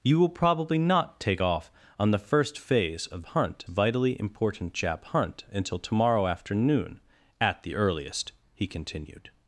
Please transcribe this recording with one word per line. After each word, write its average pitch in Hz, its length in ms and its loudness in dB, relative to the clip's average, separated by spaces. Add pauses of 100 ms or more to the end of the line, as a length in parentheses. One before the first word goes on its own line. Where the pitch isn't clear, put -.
"You 147 160 4
will 175 100 6
probably 160 500 2
not 170 400 2
take 95 240 0
off 87 280 0 (280)
on 104 140 4
the 104 60 2
first 147 400 0
phase 85 500 0
of 87 200 -12
hunt - 380 -2
vitally 117 520 0
important 101 540 -4
Jap 82 340 -4
hunt 110 460 -4
until 92 260 -4
tomorrow 110 500 2
afternoon, 104 720 -2 (400)
at 101 240 0
the 85 120 -8
earliest," 87 560 -2 (220)
he 104 120 -2
continued. - 640 -12 (180)